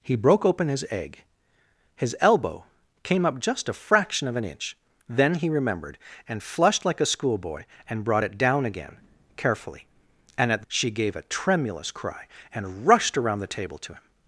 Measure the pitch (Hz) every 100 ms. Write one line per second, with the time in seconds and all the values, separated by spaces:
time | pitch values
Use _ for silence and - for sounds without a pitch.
0 | - 123 120 208 196 175 165 135 - 101
1 | 76 - _ _ _ _ _ _ _ -
2 | 123 - 196 214 92 87 - _ _ _
3 | - 185 170 135 220 262 - - - 214
4 | - - 135 120 101 71 - - _ _
5 | - 120 143 170 165 151 123 90 73 -
6 | - - - 110 - - 180 202 185 160
7 | 151 - 135 104 87 76 - - - 110
8 | 107 107 104 101 127 143 123 92 71 -
9 | _ _ _ - 131 107 - 73 _ _
10 | _ _ _ - 123 107 104 - 123 107
11 | 107 87 - - - 185 123 82 - -
12 | 92 - - - - 113 98 95 143 233
13 | - - 117 104 95 - 95 76 - 104
14 | _ _